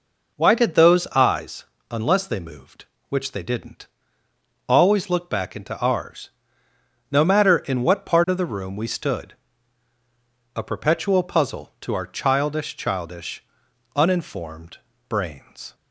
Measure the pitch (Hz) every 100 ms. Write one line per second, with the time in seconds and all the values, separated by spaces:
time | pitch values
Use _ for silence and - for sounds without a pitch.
0 | _ _ _ - 165 220 226 160 165 175
1 | - 135 123 80 78 - - _ _ 117
2 | 113 185 - 101 82 76 - - - _
3 | _ 139 - 98 87 120 - 87 - _
4 | _ _ _ _ _ _ - 127 185 208
5 | - 175 - 101 92 - 101 101 123 110
6 | - - - _ _ _ _ _ _ _
7 | _ 139 165 202 196 170 - 127 127 190
8 | - 165 170 180 170 101 95 98 117 -
9 | 143 98 - - _ _ _ _ _ _
10 | _ _ _ _ _ - - 104 147 165
11 | - 190 175 165 139 87 73 _ - 98
12 | 92 - 135 135 147 147 - - - 95
13 | 85 87 - - _ _ _ _ _ 143
14 | 170 180 - 95 80 80 82 - _ _
15 | _ 110 87 69 _ - - _ _